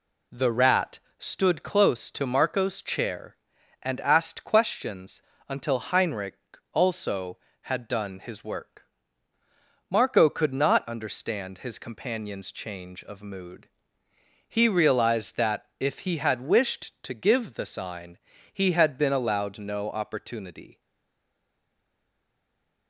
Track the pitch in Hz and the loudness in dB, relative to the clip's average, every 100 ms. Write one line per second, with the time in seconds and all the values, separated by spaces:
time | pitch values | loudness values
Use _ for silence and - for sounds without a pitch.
0 | _ _ _ 123 127 117 127 107 - - | _ _ _ -2 0 4 4 4 0 -12
1 | _ _ - - 190 160 - 202 190 120 | _ _ -6 2 2 2 0 4 4 2
2 | - - 131 131 160 202 190 - - - | -6 -4 0 2 2 2 -2 -4 -6 -2
3 | 110 90 - _ _ _ _ _ 131 127 | -2 -4 -12 _ _ _ _ _ -6 -4
4 | 139 156 - - - 214 226 - 117 95 | 4 4 4 -8 2 2 2 -4 -6 -8
5 | 92 - _ _ - 135 - 131 - 180 | -10 -14 _ _ -8 -6 0 -2 2 0
6 | 180 113 98 _ _ - _ - 185 175 | 2 -2 -6 _ _ -20 _ 2 2 2
7 | - 98 92 90 _ _ - 127 117 117 | -4 -2 -4 -10 _ _ -6 -6 -2 -4
8 | 101 95 - 107 107 95 - - _ _ | -4 -8 -12 -12 -6 -8 -8 -20 _ _
9 | _ _ _ _ _ _ _ _ _ 196 | _ _ _ _ _ _ _ _ _ 0
10 | 254 202 156 - 151 131 151 123 - 117 | 4 6 6 4 -2 2 4 2 0 -8
11 | 104 - - 104 95 95 123 - - 113 | -6 -6 -4 -4 -6 -8 -8 -8 -10 -10
12 | 127 113 104 98 98 - 113 98 90 90 | -8 -6 -6 -6 -8 -8 -8 -8 -10 -12
13 | - 101 101 95 90 92 _ _ _ _ | -14 -14 -10 -10 -10 -14 _ _ _ _
14 | _ _ _ _ _ 226 233 180 156 127 | _ _ _ _ _ 0 2 4 4 4
15 | 113 117 - - 110 107 _ _ 139 - | 4 2 -2 0 0 0 _ _ -6 -4
16 | 185 160 151 123 131 214 262 - - _ | -4 0 0 0 2 2 2 -4 -8 _
17 | - 113 185 254 202 113 104 - 92 87 | -12 -2 2 2 0 -8 -6 -6 -6 -8
18 | 87 87 _ - - - 190 170 156 131 | -12 -18 _ -20 -16 0 2 4 2 4
19 | 143 135 120 104 104 98 101 104 104 107 | 2 2 2 0 0 -6 -6 -4 -4 -4
20 | 104 107 - 117 95 85 - - _ _ | -4 -6 -8 -8 -10 -12 -18 -20 _ _
21 | _ _ _ _ _ _ _ _ _ _ | _ _ _ _ _ _ _ _ _ _
22 | _ _ _ _ _ _ _ _ | _ _ _ _ _ _ _ _